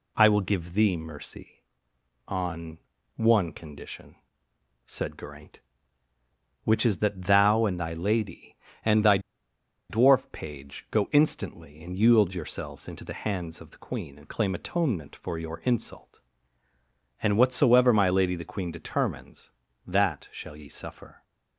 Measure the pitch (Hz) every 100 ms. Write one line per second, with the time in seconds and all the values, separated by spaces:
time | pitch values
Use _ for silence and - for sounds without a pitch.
0 | _ - 110 104 95 98 85 90 107 85
1 | 80 76 - - - _ _ _ _ _
2 | _ _ - 95 90 82 82 80 _ _
3 | _ - 113 110 85 - 78 71 71 -
4 | 73 76 _ _ _ _ _ _ - -
5 | 80 73 73 73 76 - _ _ _ _
6 | _ _ _ _ _ _ - 107 117 98
7 | 104 95 90 101 104 110 110 90 82 82
8 | 95 113 104 - - _ _ _ 110 107
9 | 104 101 - _ _ _ _ _ _ 110
10 | 131 131 - - 78 71 71 - _ 110
11 | 104 147 151 - - 90 78 73 85 92
12 | 113 117 92 90 76 - 76 71 - 82
13 | 87 - 110 95 85 80 80 - - 123
14 | 78 71 73 - 101 92 - 175 160 90
15 | 73 - - 82 80 82 127 120 - -
16 | _ _ _ _ _ _ _ _ _ _
17 | _ _ 107 104 127 - 127 123 123 107
18 | 95 92 92 87 85 - 87 80 - 143
19 | 120 69 65 - - _ _ _ - 95
20 | 98 76 - - - 76 71 - 82 -
21 | 78 - _ _ _